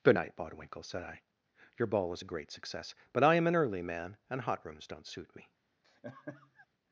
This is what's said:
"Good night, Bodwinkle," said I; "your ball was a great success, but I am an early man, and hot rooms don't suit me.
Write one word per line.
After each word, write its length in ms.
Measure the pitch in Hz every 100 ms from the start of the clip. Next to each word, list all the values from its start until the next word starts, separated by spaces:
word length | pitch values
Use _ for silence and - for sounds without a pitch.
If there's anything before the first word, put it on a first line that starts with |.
"Good 120 | 139
night, 220 | 107 80 -
Bodwinkle," 480 | 80 - 76 -
said 200 | - 95
I; 160 | 82 85 _ _ _ _ - -
"your 80 | 113
ball 220 | 107 87
was 140 | 87
a 40 |
great 280 | 95 85 73
success, 420 | - - 82 - - -
but 120 | 123
I 120 | 143 170
am 120 | 170
an 80 | 170
early 260 | 135 95
man, 360 | 87 85 87 107 _
and 120 | 127
hot 220 | 117 95
rooms 220 | 82 78 -
don't 220 | 78 -
suit 280 | - 80 -
me. 120 | - _ _ _ _ _ 120 - - 139 _ _ _ _ _